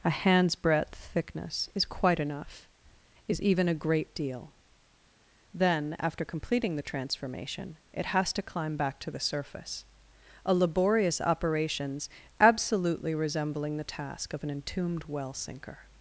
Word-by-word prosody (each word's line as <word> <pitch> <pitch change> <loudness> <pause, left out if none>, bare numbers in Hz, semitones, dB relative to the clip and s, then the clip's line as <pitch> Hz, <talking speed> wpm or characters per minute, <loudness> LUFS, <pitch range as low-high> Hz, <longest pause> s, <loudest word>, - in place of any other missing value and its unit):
A - - +4
hand's 180 0 +5
breadth 155 -2 +1
thickness 165 -1 -3
is 200 - +4
quite 180 -3 +3
enough, 145 0 -6 0.6
is 170 - -1
even 185 -3 +4
a 170 - +3
great 160 0 0
deal 130 -6 -6 1.0
then, 165 -4 +2
after 165 +1 -2
completing 190 - -1
the 145 - -3
transformation, 140 +6 -5 0.2
it - - -4
has 185 -1 +2
to 200 - -2
climb 155 -5 -4
back 140 -2 -2
to - - -6
the - - -9
surface, 145 -1 -4 0.6
a 190 - +4
laborious 185 +1 +4
operations 155 -4 0 0.3
absolutely 195 -7 +5
resembling 150 -1 -2
the 150 - -4
task 145 -1 -7
of 150 - -6
an 150 - -3
entombed 165 +3 -4
well 140 -3 -5
sinker. - - -9
160 Hz, 140 wpm, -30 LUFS, 150-180 Hz, 1.0 s, hand's